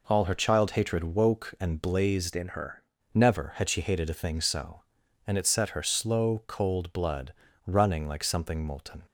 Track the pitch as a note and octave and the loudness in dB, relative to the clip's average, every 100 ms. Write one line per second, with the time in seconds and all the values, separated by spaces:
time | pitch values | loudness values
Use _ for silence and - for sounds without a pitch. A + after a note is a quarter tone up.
0 | - G#2+ F#2+ - - A2 G2+ - G#2 E2+ | 2 2 2 0 4 4 4 0 0 -2
1 | E2+ F#2+ A2+ A2+ - - F2 D#2 F#2 F#2 | -2 2 4 2 -6 -6 -4 -2 0 2
2 | G2 G2 F2 F2 F2+ - C#2+ - _ _ | 2 0 -2 -6 -8 -8 -10 -14 _ _
3 | _ G#2+ A#2+ G2+ C#2 - F#2+ - E2+ F2+ | _ 6 6 4 -6 -4 -2 -2 -2 -2
4 | D#2+ D#2+ F2 D#2+ - D#2+ C#2 - _ _ | -2 -4 -4 -2 -2 -2 -8 -16 _ _
5 | _ _ - G2 - - G#2 - - - | _ _ -4 0 2 0 0 -2 -2 -2
6 | A2 A2+ A2+ A2 - - G2 F#2 F2 - | 0 0 2 -2 -6 -2 0 0 -4 -2
7 | E2+ C#2+ C2 - _ _ - F#2+ G#2 E2 | -2 -2 -8 -16 _ _ 0 4 4 2
8 | D2+ D2 - F2 D#2+ D#2+ D#2 C#2+ - - | -4 -4 -2 -2 -2 -4 -4 -8 -12 -20
9 | - | -20